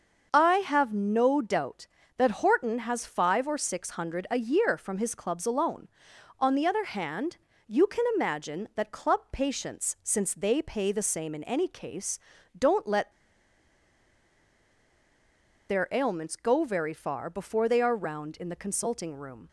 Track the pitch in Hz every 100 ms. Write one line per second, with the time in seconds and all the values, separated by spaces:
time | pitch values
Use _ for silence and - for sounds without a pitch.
0 | _ _ _ 285 330 381 381 294 262 214
1 | 202 220 247 285 220 180 131 - - _
2 | _ - 247 196 370 453 233 240 220 240
3 | - - 180 202 269 294 - 180 - -
4 | 170 170 185 254 226 330 453 165 - 190
5 | 226 - - 175 233 247 320 139 - _
6 | - - - - 269 277 330 415 392 208
7 | 156 160 311 - _ _ - 220 403 -
8 | 480 427 202 151 151 151 226 - 214 -
9 | 302 403 _ - 277 247 151 107 - -
10 | - 214 196 165 196 277 - 220 196 208
11 | 190 170 160 151 - 254 370 - 151 180
12 | - - - - _ - 269 403 - 208
13 | - _ _ _ _ _ _ _ _ _
14 | _ _ _ _ _ _ _ _ _ _
15 | _ _ _ _ _ _ _ 190 175 240
16 | 269 175 160 - 233 277 302 185 156 160
17 | 160 131 143 196 - 220 226 240 240 233
18 | 165 151 151 - 175 170 - - 226 240
19 | 165 139 139 117 85